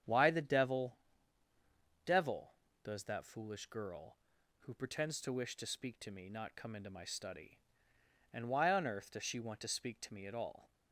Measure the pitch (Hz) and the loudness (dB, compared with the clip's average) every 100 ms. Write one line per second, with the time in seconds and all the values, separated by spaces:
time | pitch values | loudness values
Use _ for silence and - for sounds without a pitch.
0 | - 117 151 165 143 135 131 131 127 - | 6 8 8 6 4 6 6 2 -2 -6
1 | _ _ _ _ _ _ _ _ _ _ | _ _ _ _ _ _ _ _ _ _
2 | - 185 147 87 - _ _ _ - 104 | 4 4 6 -2 -6 _ _ _ -6 -6
3 | - 104 - - 107 104 - 113 101 82 | -4 -6 -4 -10 -8 -8 -8 -6 -6 -8
4 | 80 - _ _ _ _ - 120 127 - | -12 -18 _ _ _ _ -14 -6 -4 0
5 | 156 147 - 127 123 - 117 - 131 - | -2 -2 -2 0 -2 -4 -6 -4 -6 -6
6 | 110 95 92 110 110 - 117 107 98 92 | -10 -10 -8 -6 -8 -8 -8 -8 -8 -8
7 | 90 - 98 85 - - _ _ _ _ | -8 -6 -6 -8 -14 -20 _ _ _ _
8 | _ _ _ 120 117 135 170 196 143 101 | _ _ _ -8 -2 4 6 4 2 -2
9 | - 110 - 123 113 107 117 - 123 113 | -6 -6 -4 -4 -6 -6 -4 -4 -4 -8
10 | - 101 98 117 92 - - _ _ | -12 -10 -6 -4 -4 -6 -20 _ _